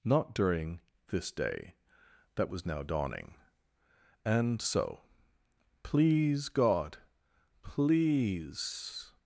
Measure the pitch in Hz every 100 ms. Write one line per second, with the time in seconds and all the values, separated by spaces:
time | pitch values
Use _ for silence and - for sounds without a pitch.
0 | 113 151 - - 95 85 80 85 _ _
1 | _ 92 - - 60 50 50 _ _ _
2 | _ _ _ - 92 92 87 76 71 80
3 | 69 50 50 - _ _ _ _ _ _
4 | _ _ 110 113 117 113 - 90 - -
5 | _ _ _ _ _ _ _ _ - 147
6 | 160 156 151 143 143 - 117 90 76 -
7 | _ _ _ _ _ _ - - 143 165
8 | 160 143 113 90 73 - - - - -
9 | - _